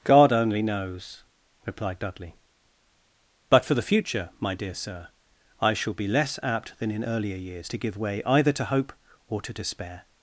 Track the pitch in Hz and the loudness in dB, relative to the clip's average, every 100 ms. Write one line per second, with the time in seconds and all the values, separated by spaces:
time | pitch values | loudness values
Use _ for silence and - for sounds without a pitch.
0 | - 139 143 117 113 104 107 101 95 90 | 8 8 10 6 2 2 0 -2 -4 -8
1 | - - _ _ _ _ - - 101 90 | -14 -20 _ _ _ _ -14 -6 -6 -4
2 | 98 - 85 - _ _ _ _ _ _ | -8 -8 -16 -16 _ _ _ _ _ _
3 | _ _ _ _ _ 127 - 131 - 214 | _ _ _ _ _ 4 6 -2 2 0
4 | - 110 87 - 104 92 98 85 - 90 | 0 -6 -6 -6 -6 -4 -8 -8 -10 -12
5 | 85 _ _ _ _ _ 107 110 - 104 | -16 _ _ _ _ _ 0 0 -4 -4
6 | 101 120 143 - 131 113 - - 113 107 | 0 0 0 -4 -4 -4 -6 -6 -4 -4
7 | 113 113 104 92 92 90 85 117 113 101 | -4 -4 -4 -6 -10 -12 -8 -6 -6 -4
8 | 107 101 - 139 147 139 120 135 135 - | -4 -4 2 4 4 0 0 0 -2 -10
9 | _ - _ 104 - 107 90 - 87 87 | _ -20 _ -8 -6 -8 -8 -8 -12 -12
10 | _ _ | _ _